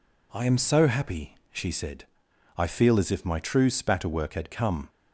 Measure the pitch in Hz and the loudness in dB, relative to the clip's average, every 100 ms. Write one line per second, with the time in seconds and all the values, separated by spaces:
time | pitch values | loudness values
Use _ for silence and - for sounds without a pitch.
0 | _ _ _ 110 123 123 - 151 156 117 | _ _ _ -4 0 2 2 4 4 2
1 | - 85 71 _ _ - 92 - 78 67 | -4 -8 -10 _ _ -8 -6 -6 -8 -10
2 | - _ _ _ _ - 87 - 120 110 | -20 _ _ _ _ -4 -4 4 4 4
3 | 90 95 90 82 - 135 131 - - 95 | 2 -2 -2 -4 0 2 2 0 -2 -2
4 | 90 80 76 - 78 - 110 80 73 _ | -2 -4 -4 -6 -10 -4 -2 -2 -8 _
5 | _ | _